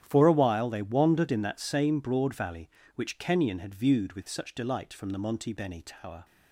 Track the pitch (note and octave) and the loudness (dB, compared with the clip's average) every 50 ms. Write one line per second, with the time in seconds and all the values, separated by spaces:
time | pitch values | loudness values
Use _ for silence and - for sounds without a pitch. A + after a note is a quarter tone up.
0 | _ - - C#3+ D3 E3+ E3 D3 C3+ A#2+ G#2+ G#2+ A#2+ B2 A2 G#2 G2+ G2+ A#2 C3+ | _ 4 6 8 8 8 8 6 4 4 4 0 -2 -2 -2 -4 -4 0 2 4
1 | D#3 D#3+ D#3+ D#3 E3+ C3+ C3+ G#2+ G#2 G#2 - - - - - C#3+ D3 D3+ D3+ D3 | 4 4 4 2 2 0 0 -2 -2 -4 -6 -8 -8 -4 -2 0 2 2 0 0
2 | C#3 B2 B2+ C3 C3+ C3+ - - G#2 F2 E2+ E2 D#2+ _ _ _ _ _ _ - | -2 -2 0 0 0 -2 -2 -4 -6 -6 -6 -12 -14 _ _ _ _ _ _ -8
3 | A#2+ - - _ - - F3+ F3+ D#3 A2+ F#2 F2 F#2+ G2+ G2 F#2+ A#2 C#3 C#3 A#2 | -8 -8 -8 _ -2 0 2 2 2 0 0 -4 -8 -12 -8 0 2 4 4 4
4 | F#2+ F#2+ - G2 - - - - - - _ - A#2 B2 C3 G#2 - _ - - | 2 -4 -8 -12 -12 -10 -10 -10 -10 -10 _ -8 -4 -4 -4 -6 -6 _ -14 -10
5 | - F#2+ F#2+ F#2+ G2+ G#2+ A2+ A2 - A#2 G#2+ - G2+ F#2+ F2 E2 - - - - | -8 -6 -6 -4 -4 -4 -4 -4 -6 -8 -8 -8 -8 -10 -10 -12 -16 -18 -20 -16
6 | - F#2 E2 E2+ E2+ _ _ _ _ _ | -16 -16 -16 -16 -18 _ _ _ _ _